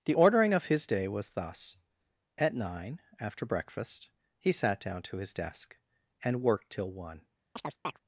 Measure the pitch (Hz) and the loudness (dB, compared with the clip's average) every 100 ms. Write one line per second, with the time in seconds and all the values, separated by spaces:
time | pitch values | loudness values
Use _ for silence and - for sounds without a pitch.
0 | - 156 175 226 214 185 - 151 - 101 | 2 8 8 8 4 2 2 2 2 0
1 | 95 104 - - 85 - - - _ _ | 0 -2 -4 -6 -8 -6 -8 -10 _ _
2 | _ _ _ - 160 127 95 87 95 160 | _ _ _ -2 0 0 -4 -6 -10 -12
3 | _ - 107 - 110 87 - - 110 - | _ -8 -8 -6 -4 -2 -4 -8 -8 -8
4 | - _ _ _ 190 175 110 98 98 92 | -12 _ _ _ -2 2 0 0 -6 -8
5 | - 95 98 - 82 - - - _ _ | -8 -8 -6 -6 -8 -8 -14 -16 _ _
6 | _ _ 123 123 123 104 _ - 95 92 | _ _ -4 2 2 2 _ -6 -6 -8
7 | 85 80 _ _ _ - 151 - 156 - | -12 -14 _ _ _ -12 -10 -8 -10 -10